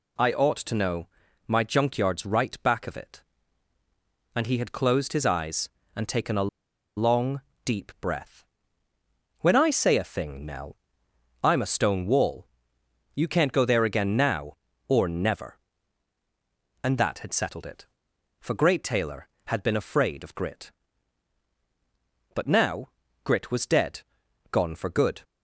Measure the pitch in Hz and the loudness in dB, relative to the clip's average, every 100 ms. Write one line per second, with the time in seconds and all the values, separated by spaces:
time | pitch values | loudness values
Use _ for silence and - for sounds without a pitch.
0 | _ - 123 - 143 - - 113 95 85 | _ 0 0 4 2 0 -4 0 0 -2
1 | - _ _ _ - 113 110 139 139 - | -8 _ _ _ 0 0 2 0 0 0
2 | 98 87 101 110 131 - 123 117 - - | 0 0 0 0 0 -2 0 0 -4 -12
3 | - - _ _ _ _ _ _ _ _ | -16 -20 _ _ _ _ _ _ _ _
4 | _ _ _ 117 113 123 117 - 131 131 | _ _ _ -6 -2 -2 -4 0 2 2
5 | 135 156 127 87 80 78 - _ _ - | 0 0 2 0 -2 -6 -8 _ _ -8
6 | 110 120 - 104 98 _ _ _ _ - | -4 -4 0 0 0 _ _ _ _ 0
7 | 117 120 127 139 _ _ - 107 - - | 2 2 0 -6 _ _ -4 -4 -6 -8
8 | 92 73 - - _ _ _ _ _ _ | -4 -4 -8 -20 _ _ _ _ _ _
9 | _ _ _ _ 160 233 320 - - 127 | _ _ _ _ 4 4 4 2 4 2
10 | 87 - 78 69 73 67 71 - _ _ | 0 -6 -6 -8 -10 -10 -12 -16 _ _
11 | _ _ _ _ 147 165 104 - 107 98 | _ _ _ _ 0 0 0 0 2 0
12 | 92 139 95 67 _ _ _ _ _ _ | 2 2 2 -2 _ _ _ _ _ _
13 | _ - 160 180 143 139 120 117 113 104 | _ -4 -2 0 2 2 2 2 2 0
14 | 98 110 143 82 73 _ _ _ - 131 | 0 0 0 -2 -8 _ _ _ 0 2
15 | 92 85 104 101 62 - _ _ _ _ | 2 0 -2 -2 -8 -18 _ _ _ _
16 | _ _ _ _ _ _ _ _ 131 127 | _ _ _ _ _ _ _ _ -2 2
17 | 95 - 95 - 90 85 73 - - _ | 0 -2 -6 -4 -4 -6 -12 -16 -20 _
18 | _ _ _ _ - 107 165 190 - 110 | _ _ _ _ -8 2 2 2 -2 -2
19 | 78 69 - _ - 117 110 107 - 147 | -2 -8 -16 _ -6 -2 0 0 0 0
20 | 113 71 90 - 87 - - _ _ _ | 0 -2 -14 -6 -6 -6 -20 _ _ _
21 | _ _ _ _ _ _ _ _ _ _ | _ _ _ _ _ _ _ _ _ _
22 | _ _ _ - 120 196 139 87 135 _ | _ _ _ -6 0 2 2 -4 -10 _
23 | _ _ - 113 - 123 - 151 76 - | _ _ 0 0 0 -4 2 2 2 -8
24 | _ _ _ _ _ 110 85 80 92 110 | _ _ _ _ _ 0 0 -2 -2 0
25 | 120 - _ _ | 0 -2 _ _